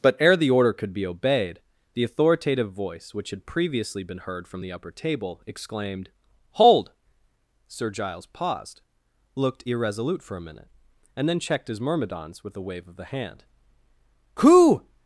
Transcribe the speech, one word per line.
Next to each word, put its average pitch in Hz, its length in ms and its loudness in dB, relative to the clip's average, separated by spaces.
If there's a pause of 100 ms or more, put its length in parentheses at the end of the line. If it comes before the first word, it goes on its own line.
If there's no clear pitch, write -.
But 131 180 4
ere 170 160 6
the 160 140 0
order 123 240 4
could 101 200 -8
be 98 120 -4
obeyed, 92 540 -4 (340)
the 120 100 -2
authoritative 139 680 0
voice 92 420 -10
which 101 160 -8
had 101 160 -12
previously 131 580 -4
been 90 160 -12
heard 90 280 -12
from 92 160 -12
the 92 100 -10
upper 87 200 -14
table 101 540 -8
exclaimed 101 640 -10 (420)
"Hold!" 208 400 6 (760)
Sir 113 220 -6
Giles 95 360 -8
paused; - 540 -8 (560)
looked 131 320 -4
irresolute 120 560 -2
for 98 140 -10
a 85 100 -12
minute; 76 220 -18 (480)
and 135 100 -2
then 170 120 0
checked - 300 -4
his 107 120 -6
myrmidons 95 640 -6
with 101 120 -12
a 101 40 -10
wave 90 260 -10
of 87 100 -20
the 90 80 -14
hand. 123 400 -10 (880)
"Who 339 520 8 (180)